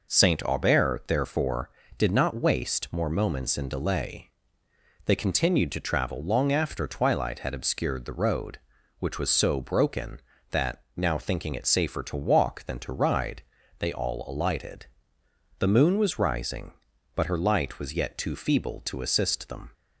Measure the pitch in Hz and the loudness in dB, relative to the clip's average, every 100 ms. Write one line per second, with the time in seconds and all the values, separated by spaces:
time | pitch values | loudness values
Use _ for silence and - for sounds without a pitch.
0 | _ - 95 82 - 67 101 147 73 62 | _ 4 4 4 0 0 4 4 2 -2
1 | - 76 69 - 65 60 - _ - - | 0 0 2 0 0 -2 -6 _ -20 0
2 | 101 107 170 117 147 71 - - - 85 | 2 4 2 2 2 2 0 -4 -4 -2
3 | 80 87 104 69 64 - 67 69 82 90 | 0 2 2 0 -2 -2 -2 -2 0 0
4 | 55 - - _ _ _ _ _ _ _ | -2 -10 -18 _ _ _ _ _ _ _
5 | - 101 101 - 175 170 78 - - 71 | 0 2 2 2 4 4 2 -2 -2 -2
6 | 64 65 80 113 139 143 156 - 73 - | -2 -4 0 2 2 0 -2 -4 -6 0
7 | 135 90 60 58 - 67 - - 80 65 | 2 2 -2 -4 -6 -4 -4 -2 -2 -2
8 | 62 65 110 73 50 - _ _ _ _ | -6 -2 0 0 -4 -12 _ _ _ _
9 | 85 - 71 - 98 69 65 95 147 - | -4 -2 0 2 2 0 0 0 2 0
10 | 57 53 _ _ _ 80 65 - _ - | -8 -12 _ _ _ -2 -2 -4 _ 0
11 | 90 76 - 87 90 67 - - 80 73 | 0 0 0 -2 -2 -4 0 2 0 -2
12 | 67 73 80 151 - - - 64 - 71 | -6 -4 2 2 2 -4 -8 -8 -6 -2
13 | 151 85 55 - _ _ _ _ 85 73 | 0 0 -2 -8 _ _ _ _ -4 -2
14 | 60 58 60 69 87 78 50 50 - _ | -4 -4 -6 -2 -2 -2 -6 -14 -18 _
15 | _ _ _ _ _ _ 95 110 160 202 | _ _ _ _ _ _ 4 6 6 4
16 | 208 - 90 58 57 58 50 _ _ _ | 0 0 0 0 -6 -8 -10 _ _ _
17 | _ - 85 87 95 101 69 - 69 78 | _ -2 0 2 2 2 0 -6 -4 -2
18 | 69 - - 73 - 143 62 55 - 65 | -4 -4 -4 -2 0 0 0 -8 -8 -6
19 | 62 - 95 - - 55 52 _ _ _ | -2 0 0 -2 -8 -12 -12 _ _ _